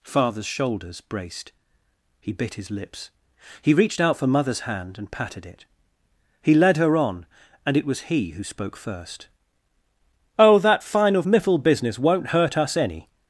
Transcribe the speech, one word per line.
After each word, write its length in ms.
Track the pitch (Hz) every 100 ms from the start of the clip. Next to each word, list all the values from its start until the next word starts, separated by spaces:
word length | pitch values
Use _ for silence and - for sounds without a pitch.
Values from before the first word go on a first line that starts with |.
Father's 420 | - 143 123 107
shoulders 540 | 104 - 135 104 87 90
braced; 500 | _ 107 87 - - _ _ _ _ _ _ _
he 120 | -
bit 240 | 92 113
his 160 | - 98
lips; 400 | 101 92 - - _ _ _ - -
he 120 | -
reached 280 | 147 214 -
out 180 | 170 143
for 100 | 131
Mother's 340 | 143 135 117
hand 360 | - 101 92 98
and 140 | 101
patted 340 | - 113 - 85
it. 200 | 87 - _ _ _ _ _ _ _
He 120 | -
led 240 | 156 180 156
her 180 | 165 160
on, 300 | 127 90 - _ _ _ -
and 100 | 143
it 100 | 147
was 160 | 127
he 300 | - 165 87
who 120 | 78
spoke 320 | 101 - 98 -
first: 520 | - 92 87 - - _ _ _ _ _ _ _ _ _ _ -
"Oh, 200 | 220 202
that 240 | 214 208
fine 340 | - 208 208 190
of 120 | 175
miffle 320 | 214 196 170
business 400 | 147 147 117 110
won't 300 | 147 185 -
hurt 300 | 170 165 156
us 180 | 147 170
any. 320 | 117 80 - _